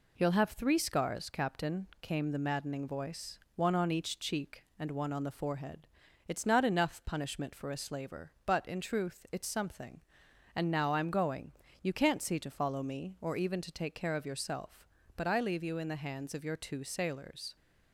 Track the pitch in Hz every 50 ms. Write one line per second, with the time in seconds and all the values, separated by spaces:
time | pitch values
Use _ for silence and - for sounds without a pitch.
0 | _ _ _ - 175 175 180 208 214 208 - - 233 262 311 330 - - - 151
1 | 131 117 117 - - - - - 139 135 - - 160 151 165 185 190 - - _
2 | - - 170 151 147 151 147 143 143 143 143 143 147 147 143 139 139 135 139 139
3 | 139 147 165 - - - - - _ _ _ - 170 175 180 180 175 170 160 165
4 | - - - _ - - - 151 139 - - - _ _ _ - 156 147 139 143
5 | 147 143 143 143 139 139 - - 151 147 143 135 156 160 160 156 - _ _ -
6 | - - - _ _ - 170 - - 214 220 247 262 240 180 175 170 165 - -
7 | _ - 165 151 143 139 - - 147 - - - - 143 139 139 - - 151 139
8 | 135 135 - 73 - 160 _ _ _ - 190 170 - - 180 185 180 - 233 220
9 | 190 175 - - - - - 185 - - - 220 208 180 - - - - - -
10 | _ _ _ - - - _ - - - - - 170 170 165 156 147 147 147 151
11 | 156 170 170 196 180 151 131 - - - - - - - - - - 185 185 -
12 | 277 311 277 - - - 180 151 - 139 - - 147 139 135 135 135 135 135 135
13 | 160 185 190 - - 165 156 165 180 185 185 185 170 - - - 165 151 _ -
14 | - 170 156 151 147 139 139 - - - 151 135 - - - - - _ _ _
15 | _ - - - 170 170 202 233 247 208 175 165 170 165 165 165 160 156 156 143
16 | 143 143 135 135 139 139 - 143 151 156 156 156 - - 151 135 135 - - -
17 | 180 165 139 135 139 - - - - - - _ _ _ _ _ _ _